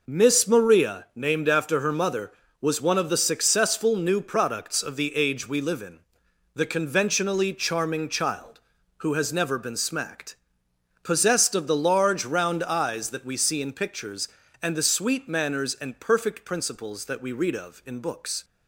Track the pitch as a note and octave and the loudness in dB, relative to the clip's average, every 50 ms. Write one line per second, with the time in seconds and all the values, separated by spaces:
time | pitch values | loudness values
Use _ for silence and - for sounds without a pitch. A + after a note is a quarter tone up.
0 | _ - C#3 E3+ G#3+ B3 A#3+ - - F#3+ A3+ A#3 A3+ A3+ A3 F#3+ C#3 A2 G2 F2+ | _ -6 2 6 6 6 6 6 4 6 6 6 8 8 8 8 6 4 -2 -8
1 | - _ _ A#2+ C3+ D3 D#3 D#3 D3+ D3 D3+ D3+ D3 - D#3+ C#3 C3+ D3+ D3+ D#3 | -14 _ _ -4 -2 0 0 2 4 4 4 4 2 2 -2 0 0 0 0 0
2 | F3 F#3 B2+ A2 G2+ - - _ _ _ _ _ - D3+ C#3+ - C3 E3+ F#3 F#3+ | 0 0 0 -4 -6 -8 -14 _ _ _ _ _ 0 0 0 2 2 2 2 2
3 | F3+ D3+ E3+ - - - D#3+ - - - - G#3 A3 G#3+ - - G#3+ A3+ A3+ F#3+ | 2 0 0 0 0 0 0 0 2 2 4 4 2 2 0 0 2 2 2 2
4 | E3+ E3+ G3 G3+ - - - A3 F#3+ C#3 A#2 G#2 - - - - - D3 C3+ C3+ | 2 2 0 0 -2 -2 0 0 0 0 -2 -6 -8 -4 -4 -4 -4 -4 -4 -2
5 | D3 D3 - D3 D3 C#3 C3+ B2+ A2+ G#2+ C#3 D3 C#3 D#3+ F3 B2 G#2 F#2 E2+ - | -2 -2 0 0 0 0 0 -4 -6 -4 -4 -2 -2 -2 -4 -4 -8 -14 -16 -20
6 | _ _ _ _ _ _ _ _ _ _ _ C#3 D#3+ D3+ - E3 E3 C#3+ C3 F#3 | _ _ _ _ _ _ _ _ _ _ _ -4 -4 -2 -2 -4 -4 0 0 0
7 | G#3 G#3 - - F#3+ G3 G3 F#3+ G3 F#3+ F#3 - - - E3 E3 E3 D#3+ D#3+ D#3 | 2 2 0 0 0 0 0 0 0 -2 -2 -4 -4 -2 0 0 0 -2 -2 -4
8 | D#3+ D3+ - - E3 C#3 G#2 - - - - - _ _ _ _ _ _ _ _ | -4 -6 -4 -2 -2 -2 -2 -4 -10 -20 -20 -20 _ _ _ _ _ _ _ _
9 | - D#3+ D3 D#3 D3+ - D3+ F3 F3 C3+ C3+ B2 A2+ B2 A#2 A2+ - - D#3+ D#3+ | -4 -2 0 0 -2 -2 -2 -2 -2 -2 -4 -6 -6 -8 -6 -4 -4 -4 -4 -6
10 | A#2+ - - - - - - _ _ _ _ _ _ _ _ _ _ _ _ _ | -8 -8 -12 -18 -18 -18 -20 _ _ _ _ _ _ _ _ _ _ _ _ _
11 | _ - E3+ D#3+ - G#3+ B3 A#3 - - - F#3 D3+ C3+ D#3 D3 D3 E3+ F#3 F#3+ | _ -2 0 2 4 4 4 4 4 2 2 -2 0 0 0 2 4 4 4 4
12 | G3 G3 G3 D#3 A#2+ A#2+ D3+ F3 F3 E3+ F3 E3+ E3 - E3 E3+ D3+ B2 A2+ A2+ | 4 2 2 0 -4 -2 0 0 0 0 0 -2 -2 -2 -2 -2 0 -2 -4 -6
13 | A2 - A#2+ C3+ - B2+ C3 A#2+ - - D#3+ D3 C3+ C#3 C3 - G3+ F#3+ - - | -6 -8 -8 -8 -8 -8 -2 0 0 0 0 -2 -6 -6 -6 -6 -6 -6 -6 -10
14 | - G#2 G2+ G2 - - _ _ _ _ _ _ - E3+ D#3+ D#3 D3+ - - - | -10 -10 -8 -8 -10 -10 _ _ _ _ _ _ -4 -4 -2 0 0 0 0 0
15 | F3+ A#3+ C4+ C4 - - D#3+ D#3+ D3+ C#3+ C#3+ C#3 C#3 C#3 - - D3 C3+ A#2+ _ | 0 -2 -2 -2 -4 -4 -2 -2 -2 -2 -2 -4 -4 -4 -6 -8 -10 -12 -10 _
16 | - - A3+ A3 - G#3+ - - _ - F3+ F3 - - A#2 - A2+ G#2+ G#2 G2+ | 0 2 2 2 2 -4 -6 -6 _ -8 -6 -4 -4 -6 -8 -8 -10 -10 -10 -10
17 | - - C3 - B2+ B2+ B2 A#2+ E3+ F3+ B2+ G#2 F2 F2 - - _ C3 B2 B2 | -8 -8 -8 -6 -6 -8 -4 -2 -2 -2 -2 -4 -8 -12 -18 -18 _ -12 -12 -8
18 | A#2 E3 A2 - - - - - - _ _ _ _ | -8 -8 -8 -8 -8 -8 -8 -8 -8 _ _ _ _